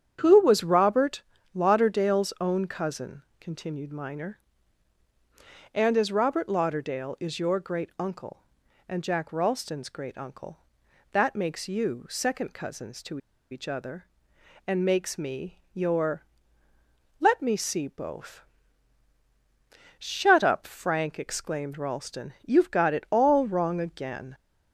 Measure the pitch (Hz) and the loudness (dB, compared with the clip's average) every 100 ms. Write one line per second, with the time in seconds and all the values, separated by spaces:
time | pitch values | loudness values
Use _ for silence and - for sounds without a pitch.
0 | _ - 320 403 349 208 170 175 202 233 | _ 0 8 10 10 4 4 4 6 4
1 | 277 - _ _ _ 185 180 214 226 208 | 0 -2 _ _ _ 0 4 4 4 2
2 | 196 196 196 - 180 185 185 - 160 147 | 2 2 0 -2 -2 0 -2 -4 -6 -6
3 | 127 143 _ _ - 160 165 147 143 147 | -12 -14 _ _ -12 -10 -8 -8 -8 -10
4 | 139 147 170 214 _ _ _ _ _ _ | -10 -8 -10 -12 _ _ _ _ _ _
5 | _ _ _ _ - - - - 226 226 | _ _ _ _ -20 -20 -8 0 2 2
6 | 202 202 254 - - 190 165 151 143 131 | 0 2 2 0 -2 0 0 -2 -4 -6
7 | 131 - 170 151 170 190 180 175 165 - | -6 -8 -8 -4 0 0 -2 -6 -6 -6
8 | 190 180 - - _ _ _ _ - 180 | -6 -6 -14 -16 _ _ _ _ -8 -6
9 | 170 170 160 160 185 254 - 151 127 - | -2 -4 -4 -2 -2 -2 -8 -10 -10 -12
10 | 135 - 135 - - - _ _ _ _ | -12 -10 -14 -12 -16 -16 _ _ _ _
11 | _ 196 247 208 170 - - 196 214 120 | _ 0 0 0 -4 -4 -6 -2 -2 -4
12 | - - 254 262 - - - - 110 123 | -10 -4 -2 -2 -8 -8 -10 -10 -14 -14
13 | - 147 _ _ _ 131 - 135 131 170 | -12 -12 _ _ _ -12 -8 -8 -8 -14
14 | _ _ _ _ - - - 185 185 185 | _ _ _ _ -20 -14 -2 0 2 2
15 | 185 - 143 131 175 _ _ 185 180 165 | 0 -8 -6 -8 -10 _ _ -4 0 2
16 | 156 156 _ _ _ _ _ _ _ _ | 0 -4 _ _ _ _ _ _ _ _
17 | _ _ 415 - 254 208 - 180 139 - | _ _ 2 4 0 -2 -2 -4 -6 -8
18 | 82 - - - _ _ _ _ _ _ | -10 -10 -14 -20 _ _ _ _ _ _
19 | _ _ _ _ _ _ _ - - _ | _ _ _ _ _ _ _ -20 -20 _
20 | - - 403 359 165 104 - - 185 160 | -10 0 6 6 6 0 -4 -6 -2 0
21 | 156 160 139 - - 151 143 147 143 131 | -2 -6 -8 -8 -6 -6 -6 -6 -6 -6
22 | - 131 120 - - 277 349 175 170 151 | -8 -12 -14 -16 2 2 4 2 2 0
23 | - 220 277 285 254 180 170 175 170 - | 0 2 4 4 2 0 0 -2 -6 -8
24 | 131 - 131 131 _ _ _ | -10 -8 -12 -18 _ _ _